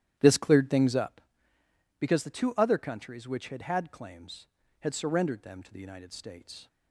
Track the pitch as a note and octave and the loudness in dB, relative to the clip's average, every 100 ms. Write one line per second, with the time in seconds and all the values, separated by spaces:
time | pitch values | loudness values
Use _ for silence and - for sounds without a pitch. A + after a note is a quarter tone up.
0 | _ _ C#3+ - - D3 C3+ C#3 C3 B2+ | _ _ 6 6 4 4 6 2 4 2
1 | G#2+ _ _ _ _ _ _ _ _ _ | -4 _ _ _ _ _ _ _ _ _
2 | D3 E3 D3+ - B3+ - A3+ G#3 - A2 | -2 0 -2 -4 -2 2 2 2 -2 -10
3 | - A#2+ B2 B2+ - C3 A#2+ F3+ E3+ - | -12 -14 -8 -8 -8 -12 -4 -4 -4 -14
4 | G#2+ F2 F2+ - _ _ _ _ D#3 - | -16 -16 -18 -20 _ _ _ _ -8 -4
5 | D3+ E3 F3 A2 G2 F#2+ F#2 G2+ F#2+ F#2 | -2 0 0 -4 -10 -16 -16 -16 -14 -16
6 | F2+ - A2 F2 - - - _ _ | -16 -16 -16 -18 -18 -20 -20 _ _